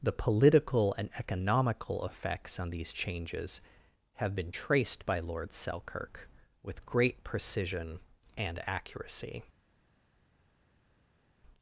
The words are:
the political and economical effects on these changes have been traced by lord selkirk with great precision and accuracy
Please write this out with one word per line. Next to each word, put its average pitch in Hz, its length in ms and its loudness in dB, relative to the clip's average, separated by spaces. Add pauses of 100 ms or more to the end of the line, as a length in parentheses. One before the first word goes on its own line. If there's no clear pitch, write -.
the 101 80 4
political 120 840 6
and 104 120 -4 (100)
economical 98 840 0
effects - 540 -4
on 87 120 -4
these 85 200 -6
changes 85 680 -4 (540)
have 101 200 -2
been 90 160 -4
traced - 560 0
by 92 140 0
lord 82 340 -6
selkirk - 760 -4 (340)
with - 220 -10
great 120 380 2
precision 87 760 -2 (380)
and 90 300 -4
accuracy - 760 -6 (2250)